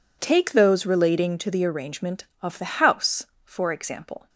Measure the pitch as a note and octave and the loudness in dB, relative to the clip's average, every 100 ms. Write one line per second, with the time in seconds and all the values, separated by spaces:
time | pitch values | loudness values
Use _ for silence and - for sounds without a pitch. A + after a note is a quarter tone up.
0 | _ _ - E4+ F4 B3 G3+ F#3 F3+ F#3 | _ _ 2 2 4 4 6 4 0 2
1 | E3+ E3 F3 E3+ G#3+ F#3 F3+ D3+ C#3 D3 | 2 2 -2 -4 -4 -2 -2 -4 -10 -8
2 | F3+ F#3 - _ F3+ - F3+ - D4+ - | -8 -8 -14 _ -10 -8 -10 2 2 4
3 | - - - _ _ - F3+ D#3 - A#2+ | -4 -6 -10 _ _ -4 -4 -4 -8 -12
4 | - - _ | -12 -16 _